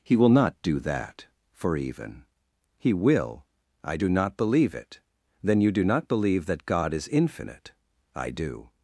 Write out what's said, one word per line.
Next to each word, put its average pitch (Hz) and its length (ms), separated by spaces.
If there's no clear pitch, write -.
"He 135 120
will 117 140
not 120 320
do 76 180
that 65 480
for 82 240
even!" 60 480
"He - 160
will." 87 520
"I 78 140
do 95 120
not 95 300
believe 117 360
it." - 260
"Then 104 200
you 104 100
do 95 120
not 113 240
believe 98 380
that 85 200
God 82 280
is 78 140
infinite!" 147 640
"I 64 140
do." 62 400